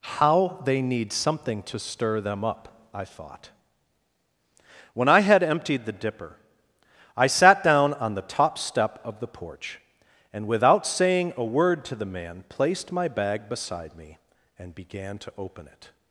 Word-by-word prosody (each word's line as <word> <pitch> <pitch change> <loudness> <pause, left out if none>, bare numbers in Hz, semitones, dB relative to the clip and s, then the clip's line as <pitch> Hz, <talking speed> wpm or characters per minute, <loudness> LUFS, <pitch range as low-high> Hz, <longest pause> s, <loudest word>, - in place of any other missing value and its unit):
"How 180 +5 +1
they 135 -1 0
need 120 -5 -4
something 130 -6 -3
to - - -10
stir 110 -2 -4
them 100 0 -7
up," 115 -2 -9
I - - -9
thought. - - -20 1.4
When 125 +3 -2
I 195 +7 +8
had 200 -2 +5
emptied 150 -6 -2
the 110 - -6
dipper, 105 +2 -10 0.8
I 125 +1 +3
sat 185 +9 +7
down 145 -3 +4
on 110 -6 -6
the 95 - -7
top - - 0
step - - -3
of - - -12
the - - -9
porch, - - -14 0.5
and, 105 0 -10
without 115 - +4
saying 180 -1 0
a 120 - -4
word 160 +6 0
to - - -9
the 110 - -8
man, 90 -1 -13
placed 180 +8 -3
my 180 -1 -2
bag 105 -5 -5
beside 85 -9 -9
me 80 -1 -22 0.4
and 90 -1 -18
began 100 +3 -13
to - - -16
open 95 -2 -14
it. - - -26
120 Hz, 165 wpm, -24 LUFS, 100-160 Hz, 1.4 s, I